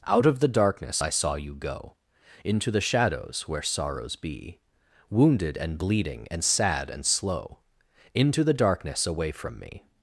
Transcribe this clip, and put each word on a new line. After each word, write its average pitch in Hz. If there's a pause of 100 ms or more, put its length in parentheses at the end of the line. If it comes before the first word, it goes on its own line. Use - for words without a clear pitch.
"Out 220
of 139
the 147
darkness 104
I -
saw 73
you 73
go, - (500)
Into 107
the 104
shadows 95
where 76
sorrows 69
be, 69 (500)
Wounded 107
and 80
bleeding, 78
and 85
sad 80
and 62
slow, - (560)
Into 147
the 151
darkness 95
away 80
from -
me. 50 (200)